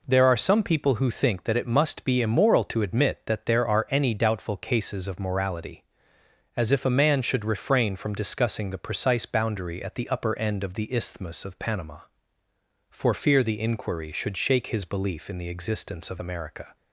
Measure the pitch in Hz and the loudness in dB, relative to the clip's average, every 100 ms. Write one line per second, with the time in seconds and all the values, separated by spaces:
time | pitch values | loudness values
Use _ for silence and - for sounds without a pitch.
0 | - 131 131 123 - 214 208 160 143 113 | 4 6 6 4 4 2 2 2 2 2
1 | 131 - 131 95 - 113 110 120 160 - | 0 2 0 0 0 -2 2 2 2 -2
2 | - 123 113 123 220 156 107 113 101 113 | 0 0 2 2 4 4 2 -2 0 2
3 | 135 - - 110 - 117 120 107 - 139 | 0 0 -4 -2 2 0 4 2 2 0
4 | 135 107 113 110 - 101 - 120 - 98 | 0 2 2 2 -4 -6 -2 0 0 -4
5 | 92 90 95 92 98 85 80 80 _ _ | -4 -4 -2 -2 -2 -4 -8 -14 _ _
6 | _ _ _ _ _ - 113 135 131 127 | _ _ _ _ _ -2 0 2 2 4
7 | 151 139 - 120 104 107 - 135 110 95 | 4 2 0 -2 0 -4 0 2 2 -2
8 | 107 104 104 - 120 - 98 92 - 107 | -4 -2 -2 0 0 0 -4 -6 -6 0
9 | 131 120 - 110 113 101 87 85 - - | 2 0 0 0 0 -2 -4 -6 -6 -6
10 | 120 131 113 - 107 104 95 98 110 127 | -4 -2 -2 0 -2 -2 -4 -4 -2 0
11 | - - 87 82 101 - - 104 78 76 | -2 -4 -8 -6 -8 -6 -6 -4 -6 -12
12 | - _ _ _ _ _ _ _ _ - | -20 _ _ _ _ _ _ _ _ -2
13 | 127 104 - 139 113 107 113 113 - 85 | 0 2 4 4 2 0 -2 -2 -4 -6
14 | 78 - 110 95 - 131 - 110 92 95 | -6 -6 -4 -2 0 0 0 -4 -2 -2
15 | 98 80 - 90 87 87 - 110 - 85 | -2 -4 -8 -6 -6 -4 -2 -2 -4 -6
16 | - 87 90 87 80 - - _ _ | -6 -6 -6 -6 -8 -12 -16 _ _